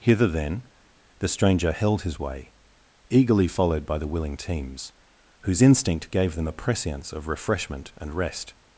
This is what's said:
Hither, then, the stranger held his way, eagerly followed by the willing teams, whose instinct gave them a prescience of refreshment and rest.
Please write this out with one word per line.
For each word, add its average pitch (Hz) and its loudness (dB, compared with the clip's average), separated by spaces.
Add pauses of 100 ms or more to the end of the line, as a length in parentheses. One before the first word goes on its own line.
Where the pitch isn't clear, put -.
Hither, 117 4
then, 80 -2 (560)
the 95 -2
stranger 90 2
held 104 0
his 80 -6
way, 67 -10 (580)
eagerly 113 4
followed 82 0
by 78 -4
the 76 -6
willing 76 -4
teams, 67 -8 (480)
whose 92 -2
instinct 127 6
gave 92 0
them 80 -2
a 78 -4
prescience 76 -6
of 76 -10
refreshment 78 -6
and 76 -10
rest. - -6 (220)